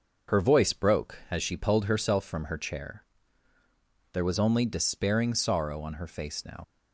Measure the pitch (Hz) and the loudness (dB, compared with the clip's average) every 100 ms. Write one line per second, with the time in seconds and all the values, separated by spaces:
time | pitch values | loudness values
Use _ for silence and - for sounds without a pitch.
0 | _ _ - 101 95 143 98 - 98 98 | _ _ 0 2 6 6 4 2 2 2
1 | - - - 85 - 85 - 107 101 110 | 0 -16 -6 -4 -4 -4 2 2 2 -2
2 | - 98 - 80 78 78 - 76 69 107 | 2 0 -2 -8 -6 -6 -6 -8 -10 -16
3 | _ _ _ _ _ _ _ _ _ _ | _ _ _ _ _ _ _ _ _ _
4 | _ 92 90 92 107 117 120 85 - - | _ -2 0 2 2 2 0 -2 -4 -2
5 | 101 110 120 113 - 90 76 76 78 78 | 0 2 0 -2 0 0 0 -4 -6 -8
6 | 87 - 76 - - - - _ _ | -10 -8 -8 -10 -12 -16 -18 _ _